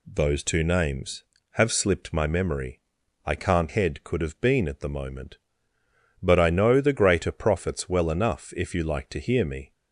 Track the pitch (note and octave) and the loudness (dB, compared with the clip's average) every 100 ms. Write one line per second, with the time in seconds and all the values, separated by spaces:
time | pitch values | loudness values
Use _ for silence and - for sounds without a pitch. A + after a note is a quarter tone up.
0 | - - D2 D2 - E2+ D#2+ F2+ D2+ C2+ | -8 -2 0 0 -2 -2 0 0 0 -4
1 | - - _ _ _ - A2+ - G#2 F2+ | -8 -14 _ _ _ -2 0 0 0 -2
2 | - D#2 D2+ E2+ F#2 C#2 C2 - _ _ | -2 -2 0 0 -2 -4 -6 -12 _ _
3 | _ _ - D#2 - F2 D#2+ A2+ F2+ C#2+ | _ _ -6 -4 2 2 2 0 0 -2
4 | - E2 D#2+ - A#2+ C3+ E2 C2+ D2 C#2+ | -8 -6 -6 -2 0 0 -2 -6 -8 -6
5 | C2+ C2 C#2 - _ _ _ _ _ _ | -8 -12 -16 -20 _ _ _ _ _ _
6 | _ _ F2+ F2 E2+ F2 A2 C3+ C#3+ C#3 | _ _ 4 6 6 4 4 4 2 4
7 | G2 F2 - - A2 F#2+ - - - F2+ | 4 4 0 -2 0 0 -2 -8 -2 0
8 | E2 D#2+ A2+ D2 - - E2+ F2 D#2+ C#2+ | 0 0 -2 -2 -10 -8 -4 -4 -2 -4
9 | - - F#2 B2 E2 C2+ C2 _ _ | -6 -8 -2 0 0 -6 -12 _ _